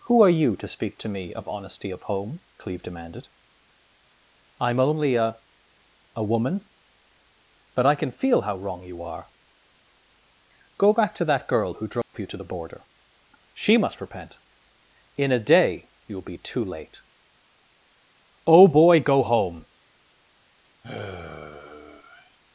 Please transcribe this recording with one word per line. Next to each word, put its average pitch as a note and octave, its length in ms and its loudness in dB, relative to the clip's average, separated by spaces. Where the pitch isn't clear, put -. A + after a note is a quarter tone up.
"Who A#3+ 160 4
are G3 80 8
you D#3 280 2
to G#2 100 -8
speak - 320 -6
to A2 100 -6
me F#2+ 240 -8
of - 140 -10
honesty G2 440 -10
of F2+ 120 -12
home?" G#2 380 -6
Cleve F2+ 260 -8
demanded. F2 460 -12
"I'm A#2+ 200 0
only D3 360 0
a A2+ 240 0
a A2+ 80 -4
woman... A#2 420 -2
But B2 120 0
I D3 100 4
can C#3 160 -4
feel C4 300 0
how G2+ 160 -6
wrong F#2 260 -8
you F2 180 -12
are... E2+ 280 -10
Go G3+ 140 4
back G#3+ 240 0
to E3 100 -2
that D3 220 4
girl G#2 280 0
who G#2+ 120 -6
drove - 320 -6
you G2+ 80 -4
to - 100 -10
the F#2+ 80 -10
border... E2+ 400 -10
She - 240 2
must F3 240 -2
repent. - 380 -12
In C#3 140 0
a B2+ 80 2
day A2+ 500 2
you'll F#2+ 140 -8
be F2+ 160 -10
too - 260 -6
late... D#2+ 380 -10
Oh, F3 200 10
boy, D#3+ 340 6
go C#3 200 2
home! G#2 440 -2